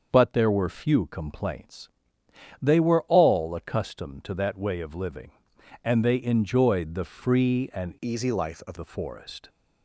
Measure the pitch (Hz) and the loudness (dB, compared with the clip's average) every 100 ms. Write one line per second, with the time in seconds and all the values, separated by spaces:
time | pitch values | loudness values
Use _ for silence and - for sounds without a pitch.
0 | _ 127 120 120 113 101 90 - 147 139 | _ 4 4 4 2 2 -2 -4 0 0
1 | 82 - 76 - 98 65 - - - _ | 0 -8 -10 -6 -6 -6 -14 -20 -20 _
2 | _ _ _ - - - 135 165 165 165 | _ _ _ -20 -20 -4 2 4 4 2
3 | - 175 151 95 80 85 - 113 - - | 4 6 6 4 -2 -6 -4 -4 -4 -10
4 | 76 69 - 90 98 98 101 87 80 82 | -12 -12 -8 -4 -4 -2 -6 -6 -8 -8
5 | 92 67 64 _ _ _ - - 113 117 | -8 -8 -18 _ _ _ -20 -8 0 2
6 | 117 123 120 117 101 127 127 95 80 85 | 2 0 0 0 2 2 4 2 -2 -6
7 | 87 - 127 127 127 127 131 95 90 - | -8 -8 0 2 2 0 -4 -8 -8 -8
8 | 120 117 123 104 80 82 - 90 82 - | -8 -4 -4 -4 -4 -8 -14 -14 -12 -8
9 | 76 55 - - - _ _ _ | -10 -10 -16 -20 -20 _ _ _